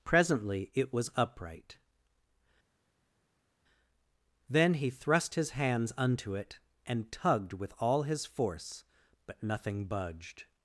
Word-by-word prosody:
Presently 120 - +3
it 135 0 0
was 120 -1 -1
upright. 90 -10 -3 2.7
Then 165 +5 +6
he 140 -3 0
thrust 160 +7 +2
his 160 -1 0
hands 120 -4 +1
unto 125 -6 0
it 100 - -9 0.3
and 115 -2 -4
tugged 125 - +1
with 100 0 -8
all 130 +6 +3
his 150 0 -2
force, - - -4 0.4
but - - -14
nothing 105 -2 -3
budged. 85 -4 -7
120 Hz, 115 wpm, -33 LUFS, 100-145 Hz, 2.7 s, Then